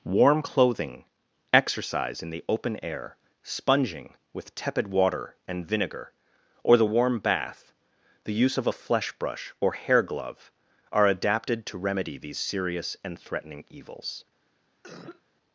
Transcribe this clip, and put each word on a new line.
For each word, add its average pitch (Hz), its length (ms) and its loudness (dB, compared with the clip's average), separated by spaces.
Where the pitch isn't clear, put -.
Warm 123 360 6
clothing, 107 640 0
exercise 76 720 2
in 82 60 -8
the 82 180 -8
open 113 340 -2
air, 71 360 -8
sponging 110 720 0
with - 220 -12
tepid 127 320 -4
water 92 480 0
and 90 220 -6
vinegar, 82 460 -4
or 117 140 8
the 110 80 6
warm 120 340 2
bath, 85 540 -4
the 107 100 -6
use 127 260 2
of 120 80 -2
a 110 100 -2
flesh - 360 -2
brush - 460 -8
or 95 120 2
hair 123 320 2
glove, 65 480 -8
are 104 160 6
adapted 107 600 0
to 95 120 -10
remedy 90 400 -2
these 73 220 -10
serious 87 640 -4
and 87 120 -8
threatening 76 520 -10
evils. - 560 -14